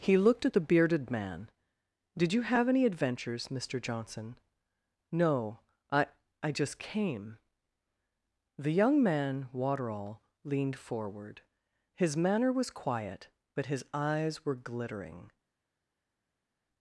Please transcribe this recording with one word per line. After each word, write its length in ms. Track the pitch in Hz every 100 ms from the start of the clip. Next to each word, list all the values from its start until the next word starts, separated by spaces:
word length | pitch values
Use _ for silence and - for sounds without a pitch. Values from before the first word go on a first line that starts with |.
He 160 | - 190
looked 300 | 202 247
at 80 | 277
the 80 | 202
bearded 500 | 156 170 165 165 123
man. 400 | 117 98 85 110 _ _ _ _ _ _ -
'Did 160 | 170
you 100 | 226
have 260 | 220 240 240
any 160 | 262
adventures, 680 | 254 165 135 123 - 120 -
Mister 300 | 131 - 127
Johnson?' 580 | - 117 110 - 110 123 _ _ _ _ _ _ _
'No. 480 | 165 170 135 107 113 _ _ _
I 160 | 143 - _ _ _
I 120 | 151
just 260 | 143 143 -
came.' 600 | - 208 202 113 110 110 _ _ _ _ _ _ _ _ _ _ _ -
The 140 | 143
young 320 | 165 226 294
man 460 | 220 151 139 135 131
Waterall 720 | 127 131 139 120 104 101 110 _ _
leaned 320 | 151 139 139 131
forward. 640 | - 117 104 104 104 104 _ _ _ _ _
His 220 | - 175
manner 380 | 147 175 214 254
was 180 | 262 247
quiet, 560 | - - 120 101 92 - _ _
but 120 | - 131
his 180 | 135 -
eyes 520 | 147 147 151 160 151
were 100 | 151
glittering. 760 | 127 123 120 117 107 82 87 110 _ _ _ _ _ _ _ _ _ _ _ _ _ _ _